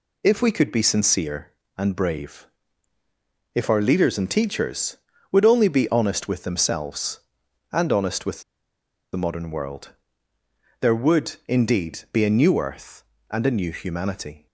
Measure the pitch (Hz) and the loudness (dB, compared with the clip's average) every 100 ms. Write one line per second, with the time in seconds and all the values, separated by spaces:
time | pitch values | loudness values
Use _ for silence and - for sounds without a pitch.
0 | _ _ 185 208 240 - 123 120 - 107 | _ _ 0 4 0 2 0 2 2 2
1 | 101 - 76 73 - _ _ - 101 92 | 2 0 -2 -6 -10 _ _ -4 -2 0
2 | 90 78 71 - - _ _ _ _ _ | -2 -2 -8 -14 -20 _ _ _ _ _
3 | _ _ _ _ _ 120 113 107 104 180 | _ _ _ _ _ -4 0 2 2 2
4 | 151 107 95 208 226 - 69 - - - | 2 0 0 0 -2 -2 -4 -4 -8 -10
5 | _ _ _ 196 214 240 202 139 123 120 | _ _ _ 4 6 4 4 2 2 2
6 | 107 - - 92 92 90 - 80 73 - | 2 -2 -4 -6 -4 -2 -2 -2 -6 -8
7 | - - _ _ _ _ _ 160 170 107 | -10 -10 _ _ _ _ _ -2 2 2
8 | 95 - 95 - - _ _ _ _ _ | 0 -4 -6 -8 -16 _ _ _ _ _
9 | _ 92 87 85 82 78 69 69 - _ | _ -4 -2 -4 -6 -6 -6 -10 -16 _
10 | _ _ _ _ _ _ _ _ 123 117 | _ _ _ _ _ _ _ _ 2 2
11 | 135 165 - - - 127 113 113 82 - | 4 2 0 -12 -2 0 2 0 0 -10
12 | - 117 107 110 165 120 69 - - - | -4 0 2 4 4 2 -4 -8 -20 -20
13 | _ _ _ 110 127 113 87 82 92 85 | _ _ _ -4 -2 -2 -4 -6 -6 -4
14 | 98 90 76 76 _ | -6 -6 -12 -16 _